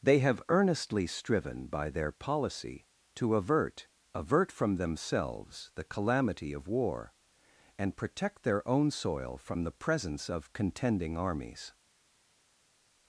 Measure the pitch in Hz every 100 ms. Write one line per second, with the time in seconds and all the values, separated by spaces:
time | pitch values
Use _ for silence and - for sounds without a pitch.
0 | 131 139 135 113 - 175 196 160 - 104
1 | 85 - - 107 73 62 65 76 76 71
2 | 76 - - 147 113 - 60 67 _ _
3 | _ - 120 110 92 151 78 - - _
4 | _ - 80 147 190 - 110 90 87 80
5 | - 120 71 53 52 - - - 80 -
6 | 104 127 123 85 76 71 76 120 110 62
7 | 55 _ _ _ _ _ _ - 98 -
8 | - - - - 127 101 117 135 147 -
9 | 101 73 64 67 - 87 82 - - 160
10 | 90 71 - 85 - - 98 - 127 101
11 | 80 82 92 78 58 - - _ _ _
12 | _ _ _ _ _ _ _ _ _ _